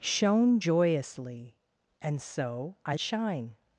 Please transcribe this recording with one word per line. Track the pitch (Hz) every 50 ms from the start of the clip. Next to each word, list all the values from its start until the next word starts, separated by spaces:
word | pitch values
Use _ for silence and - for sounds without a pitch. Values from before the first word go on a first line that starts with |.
| -
Shone | - - - 214 202 208 220 240 247 240
joyously, | 220 180 165 160 170 175 170 160 143 127 - - - 127 123 123 117 120 120 _ _ _ _ _ _ _ _ _ _
and | - 156 147 139
so | - - - - 135 120 120 123 135 170 196 _ _
I | 156 139 131
shine. | - - 226 220 226 214 180 135 113 117 113 _ _ _ _